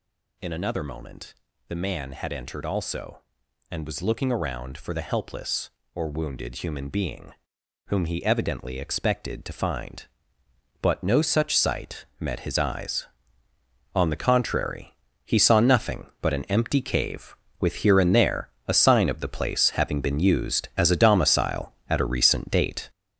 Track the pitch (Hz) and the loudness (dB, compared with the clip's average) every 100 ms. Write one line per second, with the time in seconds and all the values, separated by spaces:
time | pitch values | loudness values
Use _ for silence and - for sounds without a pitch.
0 | _ _ _ _ 87 82 101 98 73 58 | _ _ _ _ -6 -4 -2 -4 -6 -8
1 | 53 50 - _ _ _ _ 85 95 85 | -12 -16 -18 _ _ _ _ -4 -2 -4
2 | 67 67 80 71 62 76 78 101 - 67 | -6 -6 -6 -6 -8 -6 -4 -4 -4 -8
3 | 50 - _ _ _ _ _ 80 78 73 | -8 -14 _ _ _ _ _ -8 -6 -4
4 | 92 113 131 117 73 62 64 69 - 80 | -2 0 0 -2 -2 -6 -8 -10 -6 -6
5 | - 113 - 57 - - - _ _ 87 | -2 -4 -4 -10 -6 -8 -8 _ _ -6
6 | 80 76 78 65 60 62 85 73 69 101 | -4 -2 -4 -4 -8 -6 -6 -4 -4 -2
7 | 87 50 50 - _ _ _ _ - 98 | -4 -6 -16 -20 _ _ _ _ -2 0
8 | 82 85 104 117 85 69 64 64 69 - | 0 0 0 0 0 -4 -6 -8 -6 -2
9 | 107 - - 58 - - 92 65 55 - | -2 -2 -6 -8 -10 -4 -2 -2 -6 -14
10 | - _ _ _ _ _ _ _ 90 80 | -18 _ _ _ _ _ _ _ 0 2
11 | 90 127 160 151 151 - - 53 - - | 2 2 2 0 0 0 0 -2 -8 -16
12 | - _ 76 60 - 67 71 53 - - | -18 _ -6 -4 -4 -2 -2 -2 -6 -8
13 | - _ _ _ _ _ _ _ _ 95 | -10 _ _ _ _ _ _ _ _ 2
14 | 85 78 - 127 117 67 50 50 - _ | 2 2 2 2 2 -2 -2 -8 -14 _
15 | _ _ - 107 - 110 120 123 - 58 | _ _ 0 2 6 6 6 4 0 -8
16 | - _ 80 71 67 101 117 139 - 73 | -10 _ -2 0 0 0 2 -2 0 -2
17 | 53 50 - - _ _ 87 - 104 95 | -2 -8 -14 -20 _ _ 0 2 6 6
18 | 90 113 82 50 - _ - - - 120 | 6 6 4 0 -8 _ -2 4 6 6
19 | 85 71 - - 58 50 - - 76 76 | 4 0 -6 -4 -4 0 0 0 0 0
20 | 69 71 95 73 57 - - - 85 85 | 0 2 4 4 0 -4 -4 0 2 6
21 | 113 101 76 - 50 50 50 _ _ 80 | 6 6 4 2 0 -4 -8 _ _ 0
22 | 62 62 - - - 90 53 - - _ | 0 2 2 2 0 0 0 -4 -14 _
23 | _ | _